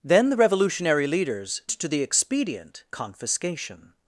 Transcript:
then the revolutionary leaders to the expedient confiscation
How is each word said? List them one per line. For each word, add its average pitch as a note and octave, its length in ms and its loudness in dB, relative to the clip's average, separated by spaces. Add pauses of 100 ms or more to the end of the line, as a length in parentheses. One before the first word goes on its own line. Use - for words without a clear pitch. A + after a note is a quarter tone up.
then F#3+ 260 6
the C4+ 80 0
revolutionary F3+ 680 4
leaders C#3 640 -4
to - 180 -6
the D3 140 0
expedient C3 880 -4
confiscation G#2+ 1000 -8 (140)